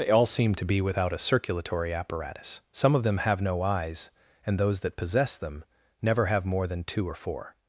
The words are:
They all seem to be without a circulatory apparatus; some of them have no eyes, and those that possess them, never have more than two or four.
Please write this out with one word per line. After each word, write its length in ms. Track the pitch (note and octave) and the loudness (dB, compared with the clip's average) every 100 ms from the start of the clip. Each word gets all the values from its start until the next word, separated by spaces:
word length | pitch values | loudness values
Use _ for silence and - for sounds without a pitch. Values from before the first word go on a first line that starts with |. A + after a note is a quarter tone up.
They 80 | - | 8
all 160 | A2 | 6
seem 300 | A#2+ - A2+ | 8 4 4
to 100 | G2 | 2
be 160 | F#2 G2 | 2 2
without 320 | F#2+ F#2+ F2+ | 2 0 -2
a 60 | F2 | 0
circulatory 720 | - B2+ - F2 - F2 E2+ | 2 2 2 -4 -2 -4 -2
apparatus; 680 | E2 E2+ E2 C#2+ - - - _ | -4 -6 -8 -8 -10 -8 -8 _
some 240 | - C#3 | 2 4
of 80 | D3 | 4
them 160 | A2+ G2 | 2 0
have 200 | A2 G2 | 0 0
no 220 | G2 F2+ | 0 -2
eyes, 480 | F#2+ F#2+ D#2+ E2 - _ _ _ | -2 -2 -4 -6 -8 _ _ _
and 160 | - G2 | -4 0
those 200 | G2+ G2 | 0 0
that 160 | F#2 | -4
possess 420 | - F2 A#2 C#3 - | -6 -2 0 0 -4
them, 260 | D#2+ D2 - _ _ _ | -8 -10 -16 _ _ _
never 240 | A2 A2+ | 0 0
have 180 | G2 G#2 | 0 0
more 220 | F#2+ F#2 | 0 -2
than 180 | F2+ F2 | -2 -4
two 240 | E2+ - F2+ | -4 -4 -4
or 80 | |
four. 400 | D#2+ F2+ C#2+ - _ | -6 -8 -10 -12 _